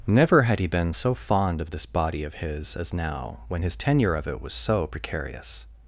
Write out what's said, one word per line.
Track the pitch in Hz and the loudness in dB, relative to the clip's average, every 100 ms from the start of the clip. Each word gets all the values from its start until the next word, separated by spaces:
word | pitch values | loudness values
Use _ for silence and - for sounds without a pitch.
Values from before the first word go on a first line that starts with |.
| - | 6
Never | 110 160 160 | 6 8 6
had | 117 104 | 6 2
he | 90 | 2
been | 87 85 | 2 2
so | 80 123 | 0 -2
fond | 123 - 98 95 82 | -2 0 2 2 0
of | 80 | -4
this | 85 | -8
body | - 87 80 73 | -4 -2 -2 -2
of | 73 | -8
his | - 82 76 78 - | -6 -6 -4 -6 -6
as | 82 | -4
now | 90 82 69 - - - | -4 -4 -6 -8 -12 -6
when | 87 | -2
his | 87 - | -2 0
tenure | - 147 104 | 2 4 4
of | 78 73 | 2 -2
it | 71 | -6
was | 71 | -6
so | - - 107 78 | -2 2 2 0
precarious. | - - 80 67 62 - - - - | -6 -6 -6 -6 -10 -10 -12 -14 -20